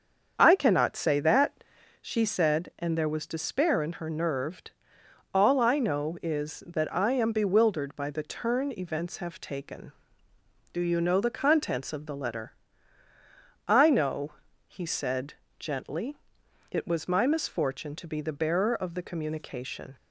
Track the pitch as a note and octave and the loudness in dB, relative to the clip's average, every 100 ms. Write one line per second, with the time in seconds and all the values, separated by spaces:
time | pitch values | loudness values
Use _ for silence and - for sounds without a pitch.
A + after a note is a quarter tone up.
0 | _ _ _ - A#3+ F#4+ C4 E3 A#2+ - | _ _ _ 4 6 8 4 4 2 2
1 | E3 C#3+ D3+ A3 C#4+ _ _ _ - _ | 0 2 4 4 2 _ _ _ -20 _
2 | - A#3 A3 - D#3 D3+ F3 - E3+ E3 | -4 0 0 2 2 2 -4 -6 -2 0
3 | D#3 D3+ - D#3+ - - E4 G#3 D3+ - | 0 -2 -4 -8 -4 0 2 2 -2 -4
4 | D#3+ D#3 E3+ C3+ C#3+ F3+ - _ _ _ | -6 -2 -2 0 -4 -8 -20 _ _ _
5 | - - _ F#3+ G#3+ C#4 A#3 D4 A3 D3 | -20 -20 _ 4 4 4 2 2 0 0
6 | D3+ F3 E3 D3+ D3+ - - D#3 D#3 F3 | -2 -4 -2 -2 -4 -8 -6 -2 -2 0
7 | G#3 C4 A3+ A3 G3+ G3+ A3+ F3 C#3+ - | 0 2 0 0 2 4 4 2 -6 -4
8 | D3 D3 D3+ - A#3 B3 C#4+ - F3 D#3+ | -4 -4 -6 -6 -2 0 -2 -6 -4 -4
9 | F3 - F3 - - C#3 - - - _ | -4 -6 -8 -8 -8 -8 -8 -14 -14 _
10 | _ _ _ _ _ _ _ F3 F3 E3+ | _ _ _ _ _ _ _ -4 0 2
11 | E3+ F#3+ A#3 - C#4 D#4 - C3+ - D3 | 2 2 0 0 2 2 2 -4 -4 -8
12 | D3+ C#3+ C3 A2+ A2 _ _ _ _ _ | -8 -6 -4 -6 -10 _ _ _ _ _
13 | _ _ - - - _ - A3 D#4+ A#3 | _ _ -20 -20 -20 _ 2 6 6 6
14 | C#3 C3+ D3 - _ _ _ - E3+ - | 2 -2 -6 -10 _ _ _ -8 -6 -4
15 | C3 C3 C#3 - _ _ - C3+ - D3+ | -2 -2 -4 -14 _ _ -6 -6 -4 -6
16 | B3 D4 _ _ _ _ _ F3+ - E3 | -6 -10 _ _ _ _ _ -4 -2 -2
17 | - F3+ C4 D#4 - - C#3 C3+ D3 D3+ | 0 0 2 0 -2 -2 -2 -2 -10 -10
18 | E3 D3+ D3+ C#3+ D#3 F3 G#3 B3 F3+ E3+ | -6 -6 -4 -2 0 0 0 -2 -4 -6
19 | F3+ E3+ D3+ D#3 - C3 B2+ - - C3+ | -6 -4 -4 -6 -8 -10 -8 -10 -12 -16
20 | _ | _